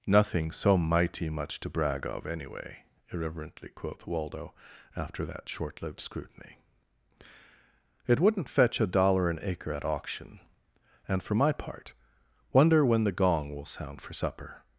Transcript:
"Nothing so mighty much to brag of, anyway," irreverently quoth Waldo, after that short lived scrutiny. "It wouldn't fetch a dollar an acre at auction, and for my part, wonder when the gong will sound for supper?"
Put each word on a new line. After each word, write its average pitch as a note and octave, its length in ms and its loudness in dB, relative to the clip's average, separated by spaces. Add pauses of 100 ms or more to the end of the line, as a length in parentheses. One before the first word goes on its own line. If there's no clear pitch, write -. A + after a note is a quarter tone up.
"Nothing G2 420 4
so G2 280 4
mighty E2+ 520 0
much D2+ 300 -6
to - 100 -8
brag C#2 380 -2
of, G#1+ 180 -8
anyway," C#2+ 600 -10 (280)
irreverently D#2+ 560 -6
quoth - 380 -10
Waldo, D#2 480 -6 (400)
after D#2 300 -4
that - 220 -10
short - 360 -8
lived D#2 180 -6
scrutiny. - 560 -8 (1500)
"It A#2+ 120 4
wouldn't F3+ 300 0
fetch B2 320 2
a G#2 60 2
dollar F#2 420 4
an E2 140 0
acre F2+ 280 -6
at D2 140 -6
auction, - 560 -6 (680)
and F#2+ 160 0
for - 120 -4
my C3+ 180 4
part, - 400 -10 (580)
wonder D#3 360 8
when A2+ 180 4
the G#2 80 2
gong E2 420 2
will D2 120 -10
sound D2 340 -8
for - 140 -12
supper?" - 480 -6 (160)